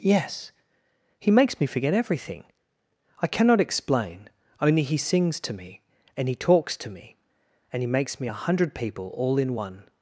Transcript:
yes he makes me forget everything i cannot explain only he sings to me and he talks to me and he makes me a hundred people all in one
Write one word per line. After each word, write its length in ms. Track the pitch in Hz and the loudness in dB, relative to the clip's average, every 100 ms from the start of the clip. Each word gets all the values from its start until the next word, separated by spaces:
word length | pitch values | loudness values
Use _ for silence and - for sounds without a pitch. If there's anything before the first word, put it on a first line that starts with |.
yes 480 | 190 196 - - - _ _ _ _ _ _ _ | 4 2 2 -12 -16 _ _ _ _ _ _ _
he 100 | - | 4
makes 300 | 214 269 - | 4 4 0
me 80 | 143 | -2
forget 260 | 127 139 | 0 0
everything 500 | 202 240 160 - 82 - _ _ _ _ _ _ _ | 0 -2 -6 -6 -14 -16 _ _ _ _ _ _ _
i 60 | 170 | -4
cannot 340 | - 233 226 | 2 4 4
explain 680 | 151 - - 131 98 90 104 _ _ _ | 2 -2 0 -2 -2 -10 -20 _ _ _
only 220 | 151 160 | 2 2
he 160 | 135 151 | 2 -2
sings 420 | - 180 175 151 | 0 0 0 -2
to 120 | - | -8
me 280 | 101 90 95 _ _ _ - | -10 -12 -20 _ _ _ -6
and 100 | 131 | -4
he 60 | |
talks 420 | 123 - 175 151 - | -2 4 4 4 -10
to 120 | - | -12
me 280 | 92 - _ _ _ _ _ _ | -14 -18 _ _ _ _ _ _
and 120 | 123 | -4
he 40 | 123 | -2
makes 320 | 127 139 - | -2 -2 -6
me 80 | |
a 80 | 127 | -8
hundred 400 | 104 - 180 165 | -6 -2 0 0
people 360 | - 110 98 92 | -2 -6 -6 -10
all 280 | - 127 135 | -4 0 0
in 180 | 131 | 0
one 360 | 117 98 92 - _ | -4 -6 -12 -20 _